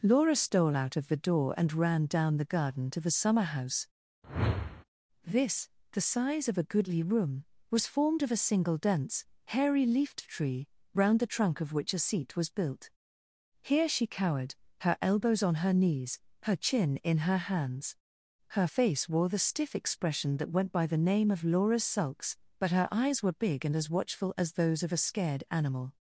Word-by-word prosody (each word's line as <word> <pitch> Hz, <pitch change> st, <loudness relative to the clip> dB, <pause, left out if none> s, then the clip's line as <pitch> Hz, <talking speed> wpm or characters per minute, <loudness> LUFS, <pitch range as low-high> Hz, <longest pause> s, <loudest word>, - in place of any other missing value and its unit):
Laura 290 Hz, +9 st, +6 dB
stole 170 Hz, -, +3 dB
out 135 Hz, +2 st, -2 dB
of 145 Hz, -2 st, -3 dB
the 155 Hz, -, +1 dB
door 155 Hz, -3 st, +1 dB
and 165 Hz, -2 st, +1 dB
ran 165 Hz, -1 st, +2 dB
down 155 Hz, 0 st, +1 dB
the 150 Hz, 0 st, -4 dB
garden 135 Hz, -6 st, -1 dB
to 140 Hz, -, -5 dB
the 170 Hz, +1 st, -2 dB
summer 215 Hz, +8 st, +4 dB
house. 135 Hz, -7 st, -3 dB, 1.4 s
This, 235 Hz, +2 st, 0 dB, 0.2 s
the 200 Hz, -, -2 dB
size 270 Hz, +5 st, 0 dB
of 210 Hz, -5 st, -1 dB
a 170 Hz, -, +2 dB
goodly 180 Hz, -3 st, 0 dB
room, 165 Hz, -9 st, -1 dB, 0.2 s
was 230 Hz, -1 st, +2 dB
formed 300 Hz, +1 st, +1 dB
of 255 Hz, -, -2 dB
a 220 Hz, -3 st, +2 dB
single 175 Hz, -7 st, +2 dB
dense, 155 Hz, -5 st, -1 dB, 0.2 s
hairy 275 Hz, +2 st, +2 dB
leafed 270 Hz, +5 st, 0 dB
tree, 135 Hz, -3 st, -4 dB, 0.3 s
round 205 Hz, +3 st, +5 dB
the 240 Hz, -, -1 dB
trunk 195 Hz, -10 st, 0 dB
of 155 Hz, -1 st, -5 dB
which 145 Hz, +4 st, -1 dB
a 185 Hz, -, -3 dB
seat 155 Hz, -, -1 dB
was 170 Hz, -2 st, -1 dB
built. 160 Hz, -6 st, -5 dB, 0.7 s
Here 315 Hz, +3 st, +2 dB
she 240 Hz, -5 st, +2 dB
cowered, 155 Hz, -11 st, -2 dB, 0.3 s
her 175 Hz, -2 st, +2 dB
elbows 210 Hz, +2 st, +2 dB
on 175 Hz, -5 st, +2 dB
her 185 Hz, +4 st, +1 dB
knees, 155 Hz, -9 st, +1 dB, 0.3 s
her 205 Hz, -3 st, +1 dB
chin 170 Hz, -, +1 dB
in 165 Hz, -1 st, +2 dB
her 185 Hz, +4 st, +2 dB
hands. 150 Hz, -8 st, -3 dB, 0.5 s
Her 195 Hz, -4 st, +1 dB
face 175 Hz, -, +1 dB
wore 170 Hz, +3 st, +2 dB
the 205 Hz, -, -1 dB
stiff 300 Hz, -, +1 dB
expression 145 Hz, -4 st, -1 dB
that 155 Hz, -, -4 dB
went 185 Hz, +2 st, 0 dB
by 170 Hz, -3 st, +1 dB
the 160 Hz, 0 st, -1 dB
name 200 Hz, +5 st, +3 dB
of 170 Hz, -4 st, -3 dB
"Laura's 205 Hz, +7 st, +3 dB
sulks," 155 Hz, -10 st, -2 dB, 0.2 s
but 190 Hz, -2 st, +1 dB
her 180 Hz, 0 st, +3 dB
eyes 250 Hz, +1 st, +1 dB
were 185 Hz, -3 st, +2 dB
big, 160 Hz, -, -2 dB
and 150 Hz, +1 st, 0 dB
as 155 Hz, 0 st, -2 dB
watchful 185 Hz, +2 st, -2 dB
as 175 Hz, -3 st, -1 dB
those 165 Hz, -1 st, +1 dB
of 175 Hz, -, -3 dB
a 170 Hz, -, 0 dB
scared 160 Hz, -5 st, 0 dB
animal. 135 Hz, -4 st, -2 dB
175 Hz, 185 wpm, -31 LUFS, 155-210 Hz, 1.4 s, Laura